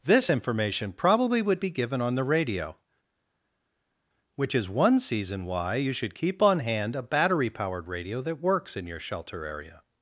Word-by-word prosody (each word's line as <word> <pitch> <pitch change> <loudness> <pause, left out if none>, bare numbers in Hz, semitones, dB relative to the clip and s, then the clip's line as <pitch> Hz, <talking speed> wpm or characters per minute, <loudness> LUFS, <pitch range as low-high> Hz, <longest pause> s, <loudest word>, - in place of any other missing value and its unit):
This 215 +1 +6
information 110 - 0
probably 225 - +4
would 195 -3 +2
be 190 -1 -3
given 125 -3 -2
on 120 +1 0
the 130 - +1
radio, 140 - 0 1.6
which 140 -1 -2
is 115 -7 +1
one 215 - +5
season 100 - -3
why 90 +3 -3
you 135 0 0
should - - -3
keep 185 +4 -3
on 195 -4 +7
hand 115 -2 -2
a 135 - -3
battery 150 +1 +2
powered 95 -5 -6
radio 90 +7 -6
that 165 +2 -5
works 190 0 0
in 95 -3 -7
your 85 -1 -9
shelter 80 - -8
area. 75 +1 -11
125 Hz, 175 wpm, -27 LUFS, -, 1.6 s, on